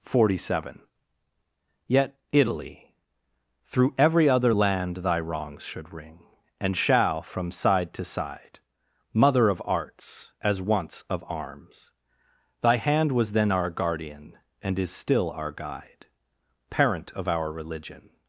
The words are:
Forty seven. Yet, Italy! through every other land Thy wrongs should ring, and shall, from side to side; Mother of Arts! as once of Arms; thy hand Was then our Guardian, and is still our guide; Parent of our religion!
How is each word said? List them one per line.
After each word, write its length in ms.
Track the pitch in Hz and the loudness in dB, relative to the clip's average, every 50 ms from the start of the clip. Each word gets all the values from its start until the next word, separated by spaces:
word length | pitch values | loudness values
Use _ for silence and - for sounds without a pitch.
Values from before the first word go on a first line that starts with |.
Forty 360 | _ - - 127 110 104 95 | _ 2 4 4 6 6 4
seven. 440 | 87 - - 92 82 78 69 69 - _ _ _ _ _ _ _ _ _ _ _ _ _ _ _ _ _ _ _ _ _ | 0 0 -2 -2 -2 -2 -6 -14 -16 _ _ _ _ _ _ _ _ _ _ _ _ _ _ _ _ _ _ _ _ _
Yet, 280 | - 123 135 139 135 _ _ _ _ | 2 2 2 2 0 _ _ _ _
Italy! 560 | - 147 131 107 87 76 69 71 76 - - _ _ _ _ _ _ _ _ _ _ _ _ _ _ _ _ | 4 4 4 4 0 -4 -8 -12 -16 -18 -20 _ _ _ _ _ _ _ _ _ _ _ _ _ _ _ _
through 300 | _ - 127 127 - - | _ 2 2 2 2 4
every 300 | - 139 160 160 170 160 | 4 2 4 6 4 4
other 260 | 143 127 127 123 120 | 6 4 4 4 4
land 460 | 113 101 104 101 98 92 92 90 87 90 | 4 4 4 2 2 0 -2 -4 -4 -2
Thy 220 | 87 92 85 82 | 0 0 0 0
wrongs 420 | 82 82 82 78 76 73 73 73 | -2 -4 -4 -6 -6 -8 -12 -14
should 300 | - - - 90 78 82 | -14 -12 -12 -12 -12 -12
ring, 340 | 82 80 76 78 82 82 - _ _ _ _ _ _ _ | -14 -14 -14 -16 -20 -20 -20 _ _ _ _ _ _ _
and 160 | - 95 95 | -2 -2 0
shall, 460 | - - - 131 123 107 90 80 80 | 0 2 2 4 4 4 2 0 -4
from 300 | - - - 92 87 87 | -6 -8 -8 -6 -6 -6
side 420 | - - - 110 98 92 90 82 - | -6 0 2 4 4 4 0 -2 -6
to 100 | - 92 | -10 -8
side; 560 | - - - 80 73 71 - - _ - - _ _ _ _ _ _ _ _ _ _ | -6 -6 -6 -6 -8 -10 -14 -18 _ -20 -20 _ _ _ _ _ _ _ _ _ _
Mother 380 | - 110 131 143 131 127 117 104 | 2 4 4 6 6 4 4 4
of 120 | 95 87 - | 2 0 -2
Arts! 680 | - 95 85 78 76 _ - - - - - - - _ _ | -2 -2 -2 -2 -6 _ -20 -20 -18 -18 -18 -20 -20 _ _
as 220 | - 104 101 92 | -2 -2 -2 0
once 420 | 92 98 110 98 82 82 - - - _ | 0 0 0 0 0 -4 -12 -16 -6 _
of 120 | 95 85 - - | -6 -6 -4 -8
Arms; 640 | 87 78 73 67 69 71 - - - - - _ _ _ _ _ _ _ _ _ _ _ _ _ _ _ | -8 -8 -8 -8 -12 -16 -20 -20 -20 -20 -20 _ _ _ _ _ _ _ _ _ _ _ _ _ _ _
thy 160 | - 120 123 117 | 2 2 2 2
hand 340 | - 147 147 156 160 147 | 2 0 2 2 2 2
Was 220 | 131 120 117 104 104 | 2 0 0 2 2
then 180 | 110 107 104 | 2 2 2
our 180 | 98 92 87 87 | 2 0 0 -2
Guardian, 680 | 82 - 92 85 85 80 80 76 73 73 73 - - - _ _ _ _ | -4 -2 -2 -2 -2 -4 -6 -10 -12 -14 -18 -20 -20 -20 _ _ _ _
and 160 | - 98 95 95 | -6 -4 -2 -2
is 120 | 95 90 | -2 -4
still 420 | - - - - 139 117 92 82 | -4 -8 -2 0 2 2 2 -2
our 200 | - 80 78 76 | -4 -6 -8 -8
guide; 540 | 76 - 78 76 69 67 - - _ _ - _ _ _ _ _ _ _ _ _ _ _ _ _ | -8 -8 -10 -10 -10 -12 -14 -18 _ _ -20 _ _ _ _ _ _ _ _ _ _ _ _ _
Parent 420 | - - 143 123 98 82 76 - | 0 0 2 2 0 -2 -6 -10
of 160 | - 101 90 90 | -10 -6 -2 -2
our 240 | 85 82 80 78 | -2 -2 -2 -4
religion! 600 | 78 80 78 80 80 78 78 - - - - - _ _ _ | -6 -8 -8 -8 -8 -8 -10 -12 -16 -16 -20 -20 _ _ _